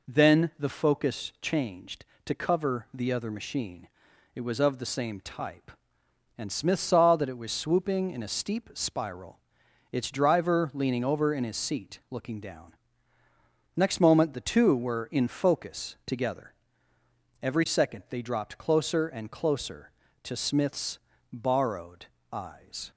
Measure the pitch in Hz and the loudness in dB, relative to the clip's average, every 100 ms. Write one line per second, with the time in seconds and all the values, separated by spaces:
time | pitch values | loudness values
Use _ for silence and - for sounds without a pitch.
0 | - 123 151 156 165 - 143 - 151 143 | 0 6 8 8 4 -2 -6 0 0 2
1 | 139 - - _ - 156 120 92 - - | -2 -4 -12 _ -4 -2 -2 -8 -14 -16
2 | - _ - 147 - 170 151 120 - 131 | -18 _ -8 -4 0 0 0 -4 -6 -6
3 | 123 123 113 107 - 143 107 87 - _ | -2 -2 -4 -8 -6 -6 -6 -12 -20 _
4 | _ _ _ - 120 117 143 131 123 - | _ _ _ -8 -6 2 2 2 -6 -4
5 | 117 98 - - 131 85 - - _ _ | -6 -6 -10 -10 -10 -10 -20 -20 _ _
6 | _ _ _ - 104 - 156 185 - 175 | _ _ _ -12 -8 -2 0 0 4 6
7 | 170 165 135 123 113 - 151 180 196 190 | 8 6 2 -4 -8 -6 0 0 2 -2
8 | 185 123 107 - - 220 - - - - | -2 -4 -6 -6 -4 -6 -6 -10 -8 -6
9 | 107 90 95 - _ _ _ _ _ 127 | -6 -8 -16 -20 _ _ _ _ _ -6
10 | - 135 143 175 170 170 160 139 135 123 | -6 2 4 4 4 0 0 -2 0 0
11 | 127 147 151 147 120 107 - 143 95 - | 0 0 0 0 -4 -6 -6 -6 -8 -20
12 | _ 123 - 110 98 82 80 _ _ _ | _ -10 -8 -10 -10 -14 -20 _ _ _
13 | _ _ _ _ _ _ _ - 190 - | _ _ _ _ _ _ _ 0 0 6
14 | 170 160 160 131 - 226 233 131 123 117 | 8 8 4 -2 0 4 6 4 0 -4
15 | 113 143 120 - 185 160 87 - - - | -2 0 0 2 2 2 -4 -12 -14 -14
16 | - 123 123 90 - _ _ _ _ _ | -8 -4 -4 -6 -16 _ _ _ _ _
17 | _ _ _ _ 131 147 160 - 143 104 | _ _ _ _ -2 0 2 2 0 -2
18 | - 123 117 117 104 - - 156 147 165 | -8 -8 -4 -4 -6 -8 2 2 4 0
19 | 160 120 107 - 143 139 - 73 - _ | 0 -6 -10 -2 0 0 -4 -12 -18 _
20 | _ _ - 120 - 143 143 - - - | _ _ -10 -6 0 0 0 -4 -10 -12
21 | _ _ _ 123 127 127 127 95 87 87 | _ _ _ -6 0 2 0 -4 -10 -18
22 | - _ _ 113 90 78 73 - - | -20 _ _ -10 -8 -14 -16 -14 -14